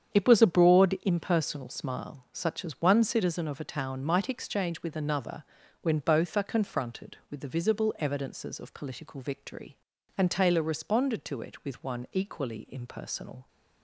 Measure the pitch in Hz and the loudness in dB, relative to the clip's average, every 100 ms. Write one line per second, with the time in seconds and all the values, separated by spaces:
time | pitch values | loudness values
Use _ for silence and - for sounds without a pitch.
0 | _ 202 220 226 208 - 175 180 190 180 | _ 2 6 8 8 8 8 8 6 2
1 | 196 175 - 170 - 143 135 - 135 127 | 0 0 2 0 0 -8 -10 -8 -6 -6
2 | - 135 _ - 170 - 165 - 175 220 | -8 -14 _ -4 -4 -4 -10 0 4 4
3 | 220 233 180 165 156 143 151 143 135 131 | 4 2 0 0 -4 -4 -6 -4 -4 -4
4 | 143 180 - 247 - 208 180 170 165 151 | 0 0 0 -8 -4 -2 -2 -4 -6 -4
5 | 147 147 113 135 - _ - _ 165 156 | -2 -2 -4 -12 -14 _ -20 _ 0 0
6 | - 156 175 208 202 226 208 - 120 - | 2 2 2 -2 0 -2 0 -2 -4 -8
7 | - - _ 143 135 160 180 214 220 - | -16 -18 _ -10 -4 -2 0 0 -2 -2
8 | 143 139 135 - 143 - - - 120 - | -2 -2 -6 -8 -10 -10 -12 -10 -10 -10
9 | - 139 127 135 - - - - _ _ | -12 -8 -8 -8 -10 -14 -14 -18 _ _
10 | _ - 180 - 185 175 156 151 - 226 | _ 0 0 4 2 2 0 -4 0 0
11 | 277 214 - 127 - - 139 127 135 123 | 0 -4 -6 -8 -8 -10 -10 -8 -6 -6
12 | 123 190 196 - 127 117 - 127 123 - | -4 -4 -4 -6 -6 -6 -10 -10 -8 -10
13 | - - - 127 - _ _ _ | -10 -10 -10 -12 -18 _ _ _